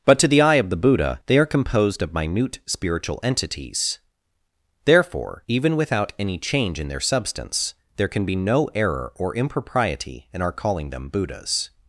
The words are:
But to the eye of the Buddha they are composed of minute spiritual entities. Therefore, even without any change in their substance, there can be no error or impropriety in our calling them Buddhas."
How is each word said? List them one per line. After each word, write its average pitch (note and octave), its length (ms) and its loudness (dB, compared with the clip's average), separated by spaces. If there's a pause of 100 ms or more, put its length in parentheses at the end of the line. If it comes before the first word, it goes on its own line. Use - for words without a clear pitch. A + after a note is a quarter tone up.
But - 160 8
to E3+ 80 6
the C#3+ 140 6
eye D3+ 140 6
of G2+ 160 0
the F#2 60 -2
Buddha E2 500 2
they C3 100 4
are D3+ 80 6
composed A2+ 560 0
of E2 120 -6
minute E2+ 520 -2
spiritual E2+ 560 -4
entities. - 800 -6 (840)
Therefore, G#2 600 2
even C3+ 300 2
without A#2+ 420 -2
any G2 200 -4
change F#2 420 -2
in D2 80 -4
their C#2 140 -6
substance, - 720 -4 (240)
there G2+ 100 0
can G#2 160 -2
be F#2 120 -2
no A2 380 0
error D2 420 -2
or F2+ 200 -4
impropriety A2+ 960 -4
in F#2 80 -8
our F2+ 140 0
calling E2+ 340 -2
them C2 220 -10
Buddhas." F2 600 -4 (180)